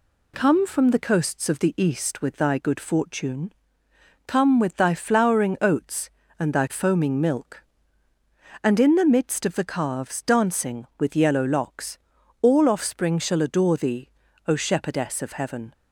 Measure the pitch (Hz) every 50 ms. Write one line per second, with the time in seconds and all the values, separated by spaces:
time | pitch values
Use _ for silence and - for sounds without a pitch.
0 | _ _ _ _ _ _ _ - 247 269 302 370 392 - - 285 262 254 240 233
1 | - - 220 180 151 - - _ - - 151 - - 165 - - 190 175 127 -
2 | - - - - - 135 - - 156 143 139 135 - 147 143 - - - 170 160
3 | - - - - - 135 131 135 160 208 _ _ _ _ _ _ _ _ _ _
4 | _ _ _ _ _ - - 262 269 277 262 247 220 185 - - 190 175 170 -
5 | - - 220 220 233 233 226 220 208 190 185 - - 202 165 127 _ _ - -
6 | - - _ _ _ _ _ _ 170 151 139 143 135 - - - - 185 190 175
7 | 151 139 135 135 156 170 139 117 - _ - - _ _ _ _ _ _ _ _
8 | _ _ _ _ _ _ _ _ _ - - - - 214 208 202 254 285 320 359
9 | 370 311 240 254 262 - - - - 202 - - 180 - - 180 156 139 127 131
10 | 131 - - - _ - 240 233 220 190 - - - 127 120 117 117 _ _ -
11 | 151 143 - 156 156 156 143 135 131 131 147 143 123 - _ - - - - _
12 | _ _ _ _ _ _ _ _ - 240 262 302 311 269 214 175 - - - -
13 | 180 165 165 165 - - 185 160 156 139 - 180 185 180 165 - 160 131 120 123
14 | 131 _ _ _ _ _ _ _ _ - 156 143 - - 190 151 - 151 - 143
15 | 123 - - - 139 - - - 139 - - 120 113 113 _ _ _ _